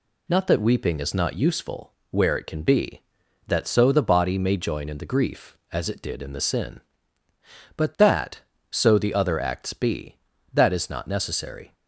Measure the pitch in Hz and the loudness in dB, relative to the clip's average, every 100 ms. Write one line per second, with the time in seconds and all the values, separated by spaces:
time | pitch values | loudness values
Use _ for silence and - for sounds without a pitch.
0 | _ _ - 180 - 156 107 123 - 76 | _ _ -2 -2 2 2 4 2 2 -2
1 | 73 92 85 87 151 - - 50 - _ | -2 -2 -2 0 -2 -2 -8 -12 -14 _
2 | _ 98 90 71 - 80 85 135 76 - | _ 0 2 0 -4 -2 2 2 0 -10
3 | _ _ _ _ - 82 - - 127 135 | _ _ _ _ -2 -2 0 4 4 4
4 | 113 90 90 95 92 98 85 76 73 73 | 4 2 4 0 0 -2 -2 -4 -6 -8
5 | 82 135 110 - - _ _ 90 82 - | -4 -2 -2 -4 -20 _ _ -6 -4 -6
6 | - 64 67 67 - 123 65 58 _ _ | -8 -8 -8 -6 -4 -4 -6 -12 _ _
7 | _ _ _ _ _ - - - 156 - | _ _ _ _ _ -20 -20 -4 -4 4
8 | 208 85 - - _ _ _ - 117 107 | 4 4 -4 -14 _ _ _ 2 4 4
9 | 104 101 90 80 65 64 - - 120 69 | 2 0 0 0 -2 -6 -10 -4 -2 -2
10 | 50 _ _ _ _ 135 117 90 - 60 | -10 _ _ _ _ 2 2 2 -4 -8
11 | - 98 - - - 52 - _ | -6 -6 -4 -8 -8 -14 -18 _